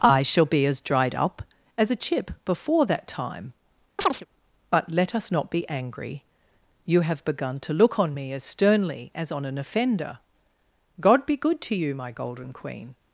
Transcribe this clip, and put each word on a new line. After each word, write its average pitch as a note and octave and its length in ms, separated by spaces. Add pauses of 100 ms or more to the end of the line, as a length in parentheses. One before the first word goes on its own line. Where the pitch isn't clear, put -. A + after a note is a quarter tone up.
"I C3+ 220
shall D#3+ 220
be D3 200
as C#3 160
dried C3 320
up C3+ 300 (340)
as A3 140
a B3+ 40
chip - 360 (120)
before D4 440
that - 200
time. B2 460 (1160)
But E3 200
let F3 240
us A3 160
not D#3+ 200
be E3+ 180
angry. B2+ 560 (600)
You F3 180
have D#3+ 220
begun C#3 360
to - 140
look G#3+ 260
on D3+ 160
me C3+ 180
as C3+ 120
sternly G3 720
as E3 180
on C#3+ 120
an C3+ 140
offender. G#3 640 (800)
God A#3 260
be D4 100
good D#4 260
to - 140
you, D3+ 180
my B2+ 180
golden B2+ 420
queen! B2 420 (180)